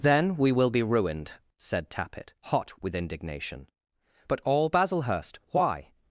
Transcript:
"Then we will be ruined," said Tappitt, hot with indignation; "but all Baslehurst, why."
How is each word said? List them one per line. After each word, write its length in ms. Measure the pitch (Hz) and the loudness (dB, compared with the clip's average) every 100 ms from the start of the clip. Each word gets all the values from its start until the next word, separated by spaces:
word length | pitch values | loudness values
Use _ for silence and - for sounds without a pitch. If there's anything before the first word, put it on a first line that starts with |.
"Then 340 | 143 143 180 | 6 4 4
we 160 | 175 135 | 2 4
will 200 | 127 127 | 4 4
be 100 | 120 | 2
ruined," 520 | 113 117 90 78 76 - _ _ | 2 2 2 -4 -10 -16 _ _
said 320 | - 90 78 | -4 -4 -4
Tappitt, 420 | - 85 - - _ | -8 -8 -10 -18 _
hot 360 | - 135 - - | -2 -2 -2 -8
with 140 | 95 | -6
indignation; 720 | 87 87 80 80 73 - 65 67 _ _ _ _ _ - | -4 -6 -6 -8 -8 -10 -12 -16 _ _ _ _ _ -4
"but 140 | 135 | -4
all 240 | - 143 156 | 0 0 2
Baslehurst, 720 | 180 185 180 123 90 - - _ | 2 2 0 0 -2 -4 -14 _
why." 400 | - 156 76 - _ _ | 0 0 -2 -10 _ _